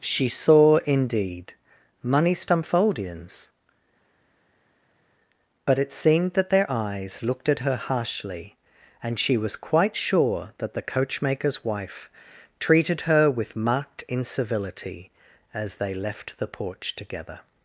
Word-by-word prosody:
She 130 -2 +1
saw, 155 +4 +7
indeed, 115 - -1 0.5
money 145 +8 +3
Stumfoldians, 170 - -1 2.2
but 135 0 +3
it 140 0 -1
seemed 165 +3 +3
that 190 0 0
their 195 +1 +4
eyes 100 -6 -5
looked 130 +4 -3
at 145 - +3
her 135 -1 0
harshly, 110 -10 -5 0.4
and 115 0 -5
she 125 +4 +2
was 110 -1 -3
quite - - +1
sure - - +1
that - - -6
the - - -4
coachmaker's 135 +1 -1
wife 105 -4 -7 0.5
treated 160 0 +3
her 155 -2 +5
with 115 -5 -5
marked 120 +6 -2
incivility 120 -5 -5 0.4
as 105 -3 -6
they 100 -1 -4
left 105 +3 -8
the - - -3
porch - - -7
together. - - -11
130 Hz, 120 wpm, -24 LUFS, 105-150 Hz, 2.2 s, saw